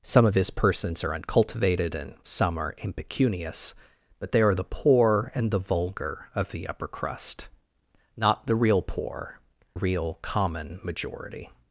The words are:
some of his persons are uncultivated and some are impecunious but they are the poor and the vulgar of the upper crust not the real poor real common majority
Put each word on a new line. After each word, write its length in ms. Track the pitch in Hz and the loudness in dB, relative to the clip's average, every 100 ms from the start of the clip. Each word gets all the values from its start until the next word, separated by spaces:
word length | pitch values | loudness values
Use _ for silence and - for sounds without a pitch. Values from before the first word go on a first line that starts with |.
some 220 | - 127 | 6 6
of 100 | 113 | 6
his 140 | 98 92 | 4 2
persons 540 | - 101 - 90 82 | 2 2 2 -2 -2
are 100 | 78 | -4
uncultivated 800 | 80 - - - 113 95 87 85 | -6 0 2 2 0 0 0 -2
and 220 | 80 73 - | -4 -10 -12
some 340 | - - 90 82 | -2 0 0 0
are 180 | 78 - | -6 -6
impecunious 960 | 90 - - - 127 90 80 - - - - _ _ _ | -8 -8 -10 0 0 0 -4 0 0 -2 -20 _ _ _
but 120 | 92 | -2
they 100 | 117 | 2
are 140 | 107 | 4
the 80 | 92 | 2
poor 680 | - - 151 127 113 104 110 | -4 0 4 6 6 4 0
and 160 | 127 117 | -4 0
the 80 | 101 | -2
vulgar 680 | 95 87 90 - 76 - - | 0 -2 -2 -4 -8 -8 -8
of 160 | - 95 | -6 -4
the 160 | 80 - | -6 -8
upper 200 | - - | -8 -10
crust 640 | - 127 131 - - - _ _ _ _ _ _ - | -6 -6 -4 -6 -6 -12 _ _ _ _ _ _ 0
not 300 | 110 107 - | 2 2 0
the 80 | |
real 260 | 113 113 98 | 2 4 4
poor 580 | - - - - - - _ _ _ | 0 -6 -6 -8 -12 -16 _ _ _
real 460 | 92 92 90 82 80 | -4 0 0 -2 -6
common 560 | - 107 95 80 78 87 | -4 0 0 -2 -8 -10
majority 680 | 90 85 - - - - - _ _ | -8 -8 -8 -10 -12 -14 -16 _ _